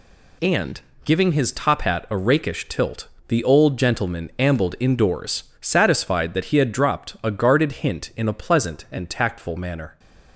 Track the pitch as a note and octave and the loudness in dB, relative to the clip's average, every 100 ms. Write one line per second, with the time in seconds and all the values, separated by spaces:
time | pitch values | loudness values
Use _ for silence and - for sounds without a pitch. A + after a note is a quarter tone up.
0 | _ - - - F3+ C#3 D2 C2+ _ - | _ -20 -20 -4 -2 0 -2 -10 _ -10
1 | - D#3+ F#3 D3 A#2 - - D3+ - F2 | 0 2 4 2 -2 -2 0 2 0 -2
2 | - G2+ G2 D3 - - - - F#2+ - | -2 -2 2 2 0 -8 -8 -4 -4 -4
3 | - - - A#2 A#2+ C#3+ D3+ B2+ B2+ A2+ | -18 -20 -2 0 4 6 6 2 0 0
4 | F#2 F2 E2 - C3+ C3 F2+ - B2+ A#2+ | -4 -4 -8 -2 0 2 0 0 -2 2
5 | G#2 D#2 - - - _ - F3 G#3 D#3+ | 2 0 -6 -10 -10 _ -2 2 4 2
6 | - F2+ E2 F#2 - D3 B2+ G#2 C#3 G2+ | 0 -2 0 -4 0 2 2 0 0 -2
7 | - - A2+ G2 A#2+ D3 D3+ - C#3 E2 | -10 -6 -6 0 4 4 2 -2 -4 -4
8 | - - A2 G#2+ - E3 G#2 - - - | -8 -4 -4 -4 0 0 0 -10 -12 -10
9 | F2 - A#2+ - - E2+ F2+ E2 D#2 _ | -10 -4 -4 -4 -8 -6 -6 -8 -12 _
10 | - - _ | -20 -20 _